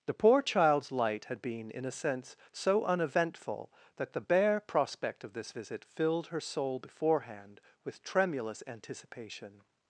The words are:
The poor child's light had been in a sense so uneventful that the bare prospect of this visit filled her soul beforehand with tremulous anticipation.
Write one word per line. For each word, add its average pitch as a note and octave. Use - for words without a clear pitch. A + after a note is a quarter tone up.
The -
poor B3
child's D3+
light A2+
had A#2
been A2+
in B2+
a B2+
sense C3
so G3+
uneventful E3
that -
the B2
bare G3+
prospect -
of G2+
this A2+
visit A2
filled D#3+
her E3
soul C3
beforehand A2+
with -
tremulous C#3
anticipation. A2